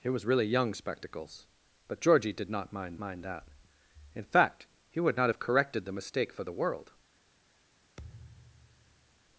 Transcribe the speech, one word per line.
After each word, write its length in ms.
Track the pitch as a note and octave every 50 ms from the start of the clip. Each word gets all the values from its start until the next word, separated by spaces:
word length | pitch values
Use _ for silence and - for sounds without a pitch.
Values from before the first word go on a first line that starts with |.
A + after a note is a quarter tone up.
| -
It 60 | -
was 160 | C3 A#2 G#2
really 200 | A2 C3 B2+ A2
young 280 | G#2+ A#2 B2+ B2+ A2+ G2+
spectacles, 720 | - - G2 F2 - - - - E2 D#2+ - - - - _ _ _ _ _ _ _ _
but 140 | - A2 -
Georgie 320 | - D#3+ E3+ C#3 G2+ G#2+ F#2+
did 160 | - G2+ F2
not 240 | A2 G2+ F#2 - G#2
mind 260 | G2 F#2 F2 F2 E2
mind 260 | G#2 G2 F#2 F2+ F2
that. 200 | F#2+ F2+ D#2+ - - - - _ _ _ _ _ _ _ - - - -
In 100 | A#2 G#2
fact, 420 | _ - F3+ D3+ - - _ - _ _ _ _ _
he 100 | _ D#3+
would 160 | F3 D#3 -
not 140 | B2+ B2+ A#2+
have 100 | A2 -
corrected 460 | - - B2 C3+ C#3 - - A2+ F2+
the 80 | F#2+
mistake 400 | F#2+ G2+ - - - C3+ A#2 -
for 120 | - - F#2+
the 80 | F2
world. 420 | E2+ G2+ D#3+ F3+ B2 D2+ - - _ _ _ _ _ _ _ _ _ _ _ _ _ _ _ _ _ _ _ _ _ - - - - - - - - - - - _ - - _ _ _ _ _ _ _ _ _ _ _ _ _ _